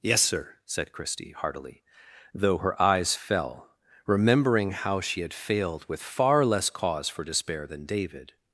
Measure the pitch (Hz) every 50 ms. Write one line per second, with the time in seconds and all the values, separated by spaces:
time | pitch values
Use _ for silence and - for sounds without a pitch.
0 | - 107 113 107 - - 110 117 - - - _ _ - - - 78 - - -
1 | 76 - - - 82 82 78 - - 78 69 69 67 65 - _ _ _ _ -
2 | - - - - - - - - 101 98 92 82 95 95 - - 92 98 95 92
3 | 87 - - - - - 104 90 76 62 64 - - _ _ _ _ _ - -
4 | _ - 101 98 107 117 120 143 139 131 117 110 101 98 98 - - 98 98 95
5 | 92 - - 92 85 82 - - - - 107 104 98 87 82 73 - - 80 -
6 | - - - - 131 131 143 147 139 120 107 98 - - _ - - 90 80 76
7 | 71 - - - 80 78 80 - - - 82 78 76 73 78 73 73 73 101 104
8 | 95 82 - 67 64 - _ _ _ _